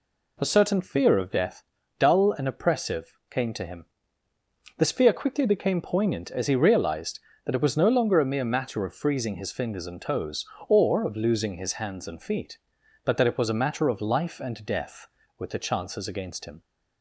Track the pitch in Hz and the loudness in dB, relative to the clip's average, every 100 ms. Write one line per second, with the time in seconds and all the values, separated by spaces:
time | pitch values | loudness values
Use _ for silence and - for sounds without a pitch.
0 | _ _ _ - 147 208 202 196 - - | _ _ _ -6 2 4 4 2 0 2
1 | 254 101 92 98 90 - _ _ _ _ | 4 4 2 -2 -2 -6 _ _ _ _
2 | 139 185 202 - 135 - 175 156 - 85 | 4 6 4 0 -6 0 0 0 -2 -6
3 | - _ _ - 117 110 87 87 - _ | -6 _ _ -4 -2 -4 -8 -8 -14 _
4 | _ _ _ _ _ _ - - - - | _ _ _ _ _ _ -20 -2 -2 4
5 | 254 - 269 - 247 202 196 180 - 180 | 4 4 -4 -2 0 0 0 -2 0 0
6 | 208 92 90 131 120 131 165 220 87 78 | 0 -2 -4 -4 0 4 6 4 2 -2
7 | 82 - _ _ - 127 143 151 190 254 | -6 -12 _ _ -4 0 0 4 4 4
8 | 226 180 135 139 120 123 127 110 92 - | 4 2 2 0 0 -2 -2 -4 -4 -2
9 | 147 139 113 92 95 - 117 98 85 90 | 0 0 -2 -4 -6 -4 -4 -4 -8 -8
10 | - 139 78 76 - - - 208 127 170 | -4 -2 -2 -6 -10 -16 2 4 4 2
11 | 185 107 113 110 104 90 95 - 107 95 | -2 0 2 2 -2 -4 -6 -4 -6 -6
12 | 92 85 - - - - _ _ _ _ | -10 -12 -6 -6 -6 -16 _ _ _ _
13 | - 123 120 123 110 110 139 - 151 107 | -2 2 2 2 0 0 -2 0 0 0
14 | 107 127 170 - 127 113 104 95 73 - | 0 0 0 -6 -8 -8 -4 -4 -4 -12
15 | - _ _ _ - 104 - 104 90 - | -20 _ _ _ -6 -6 -2 -4 -4 -8
16 | 98 95 92 - - 80 _ _ _ _ | -8 -8 -8 -10 -12 -16 _ _ _ _